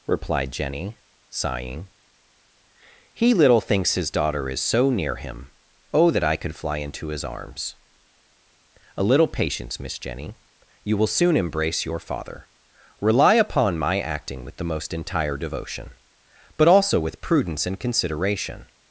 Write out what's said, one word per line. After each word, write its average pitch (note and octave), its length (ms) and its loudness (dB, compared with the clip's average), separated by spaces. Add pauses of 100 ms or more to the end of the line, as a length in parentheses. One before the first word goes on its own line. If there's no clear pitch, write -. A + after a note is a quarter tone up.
replied C#2 460 0
Jenny, D2+ 460 -6 (320)
sighing; C2 600 -6 (1200)
"he A#3+ 220 4
little B2+ 260 8
thinks G2 320 0
his F2 160 -2
daughter D2 400 0
is C2 100 -6
so C3 300 2
near D#2 280 -2
him. B1 340 -12 (420)
Oh E3+ 160 6
that A2+ 140 2
I D#2 140 2
could - 180 -6
fly D2+ 220 -4
into D2 320 -6
his D2 140 -6
arms!" G#1 520 -10 (1200)
"A G2+ 60 0
little C#3 240 4
patience, - 520 -4
Miss - 200 -10
Jenny; C#2 400 -10 (440)
you G#2 140 0
will G#2+ 80 4
soon E3+ 320 2
embrace D#2+ 480 -2
your E2 140 -4
father. - 500 -10 (500)
Rely C3 360 6
upon B2+ 420 2
my E2 220 0
acting C#2+ 440 -6
with B1+ 140 -12
the E2+ 60 -4
most E2 280 -4
entire D#2 460 -2
devotion, C2 540 -8 (680)
but D#3 100 6
also F#3+ 320 6
with D#2+ 220 -4
prudence G2 460 0
and F#2+ 120 -4
consideration." G2 840 -2 (240)